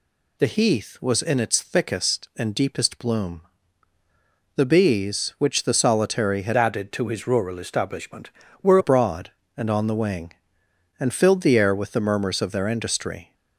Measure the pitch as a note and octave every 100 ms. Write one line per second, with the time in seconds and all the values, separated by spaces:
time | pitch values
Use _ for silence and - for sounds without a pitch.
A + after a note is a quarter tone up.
0 | _ _ _ _ C3 - A3 B2 - -
1 | B2+ A2+ E3 C3+ A2 - - F3+ - F#2
2 | - - - - A2 G#2 C#3 - A#2 -
3 | A#2+ A2+ F#2 F2 _ _ _ _ _ _
4 | _ _ _ _ _ - B2+ D#3+ F#3+ G#2
5 | G2 G2+ - _ C#3+ - - A#2 B2+ A2
6 | A2 - G#2 G2 G2 A#2+ A2+ G#2 G2+ -
7 | A2+ A2 - B2 F2+ F2+ F#2 B2+ G2 F2
8 | - - - _ - _ F#3+ F#3+ E3 C3
9 | A2+ E2 F#2 _ _ - A2 G#2 A2 A2
10 | G#2+ F#2 E2 _ _ _ _ _ _ _
11 | C3 - F#3 F#3+ D#3+ A#2 G2+ G2 G2+ A#2+
12 | G#2 G#2 G2 - G2 G#2 G2+ A#2 G#2 -
13 | F#2 E2+ - _ _